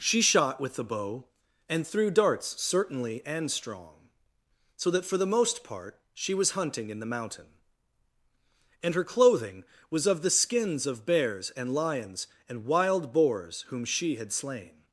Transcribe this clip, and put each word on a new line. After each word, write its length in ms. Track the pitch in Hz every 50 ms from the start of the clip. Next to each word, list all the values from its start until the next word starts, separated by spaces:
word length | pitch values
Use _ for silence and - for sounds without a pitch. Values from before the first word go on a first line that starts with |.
| -
She 180 | - - 233
shot 380 | 220 - - 185 147 131 139 -
with 180 | 139 127 -
the 60 | - 120
bow, 440 | 107 117 104 101 101 110 131 127 _ _ _ _ _ _ _ _ -
and 160 | 160 165
threw 260 | 156 - - 208 214 208
darts 540 | 170 214 214 180 120 - - - - -
certainly 580 | - - - 185 - - 139 127 123 113 110 120 -
and 260 | 143 151 165 165 143
strong, 600 | - - - 120 104 92 87 80 76 78 80 _ _ _ _ _ _ _ _ _ _ _ _ _ _
so 140 | - - 180
that 140 | 170 185 180
for 120 | - 190
the 100 | 180 190
most 380 | 190 208 233 240 233 - - -
part 340 | - 110 92 90 101 - _ _ _ _
she 180 | - - -
was 180 | 190 190 190 -
hunting 380 | - 196 180 147 - 127 113 104
in 120 | 104 107
the 120 | 113 113
mountain, 340 | 120 120 117 101 - - 82 76 _ _ _ _ _ _ _ _ _ _ _ _ _ _ _ _ _ _ _ _ _ _ _ _ _ _
and 140 | - 175 160
her 80 | 175
clothing 600 | 170 - - 233 247 247 226 143 113 98 95 95 - _ _ - _ _
was 160 | 156 160 147
of 160 | 196 190 156
the 80 | 156 180
skins 560 | - - - - 240 240 226 196 160 135 -
of 180 | 143 127 113 104
bears 460 | - 175 165 139 113 104 95 92 -
and 240 | - 131 123 127 131
lions 540 | 147 160 165 151 131 110 98 92 - - _ _ _ _
and 180 | - 123 117 107
wild 460 | 120 151 175 185 190 190 185 160 123
boars 520 | 113 160 160 139 113 98 87 85 - -
whom 200 | - - 131 123
she 320 | 120 - - - 175 165 139
had 160 | 110 113 104
slain. 540 | - - - 139 135 113 92 80 - _ _ _